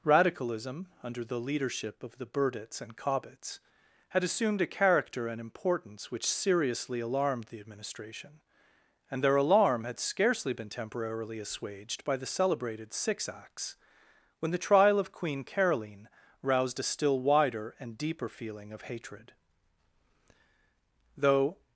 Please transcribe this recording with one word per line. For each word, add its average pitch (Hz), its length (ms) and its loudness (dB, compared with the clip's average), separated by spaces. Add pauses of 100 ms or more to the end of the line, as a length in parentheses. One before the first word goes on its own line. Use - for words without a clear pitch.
Radicalism, 147 840 2 (160)
under 120 200 -6
the 120 160 -4
leadership 127 600 -4
of 123 160 -12
the 127 80 -8
Burdetts 123 560 -2
and 113 160 -14
Cobbetts, 131 600 -4 (500)
had 185 140 2
assumed 208 360 0
a 180 60 2
character 151 600 2
and 113 120 -6
importance 117 720 -4
which 113 160 -6
seriously 135 760 0
alarmed 127 520 0
the 113 80 -10
Administration: 107 840 -14 (680)
and 131 120 -2
their 139 120 6
alarm 143 480 4
had 120 160 -8
scarcely 190 540 0
been 110 160 -8
temporarily 113 680 -6
assuaged 104 680 -8
by 139 140 0
the 131 80 -8
celebrated 120 680 -2
Six - 340 -4
Acts, - 460 -12 (640)
when 165 100 -2
the 175 80 -2
trial 202 400 8
of 190 140 -2
Queen 143 320 -4
Caroline 113 680 -2 (320)
roused 131 380 2
a 127 40 -4
still 139 360 2
wider 127 600 2
and 117 160 -10
deeper 151 320 -4
feeling 107 460 -10
of - 160 -14
hatred. - 440 -12 (1800)
Though 139 420 4 (180)